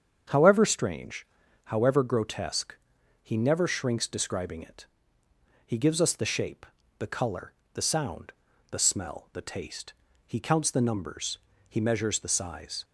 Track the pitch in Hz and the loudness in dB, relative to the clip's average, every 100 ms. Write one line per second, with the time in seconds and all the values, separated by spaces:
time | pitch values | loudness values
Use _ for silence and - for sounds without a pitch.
0 | _ _ - 139 175 208 214 - 113 67 | _ _ 0 8 8 8 4 2 -2 -4
1 | 64 - - _ _ _ - 110 123 139 | -10 -14 -18 _ _ _ -4 2 4 4
2 | 127 123 107 - 80 - - - _ _ | 2 0 0 -4 -4 -4 -8 -16 _ _
3 | _ _ - 110 120 165 175 - 127 117 | _ _ -4 0 2 2 2 0 0 -2
4 | - 104 - 95 90 82 80 - - _ | -2 -6 -4 -4 -6 -8 -14 -20 -20 _
5 | _ _ _ _ _ _ _ 117 147 160 | _ _ _ _ _ _ _ 0 2 2
6 | 165 - 107 - 92 67 - _ _ _ | 0 0 -2 -2 -4 -8 -20 _ _ _
7 | - - 120 87 - _ _ - - 156 | -8 -2 -2 -4 -12 _ _ -6 -2 -2
8 | 131 78 - _ _ _ _ 90 - 104 | -4 -8 -16 _ _ _ _ 0 0 0
9 | 82 - _ 90 - - 71 - - _ | -8 -12 _ -14 -10 -10 -10 -12 -16 _
10 | _ _ _ 117 - 160 147 139 117 104 | _ _ _ -8 2 2 4 2 2 0
11 | 78 - - - _ _ _ 113 110 110 | -6 -8 -10 -10 _ _ _ -2 0 2
12 | 110 98 - - 92 76 80 - - | 0 -2 -2 -4 -4 -12 -12 -14 -12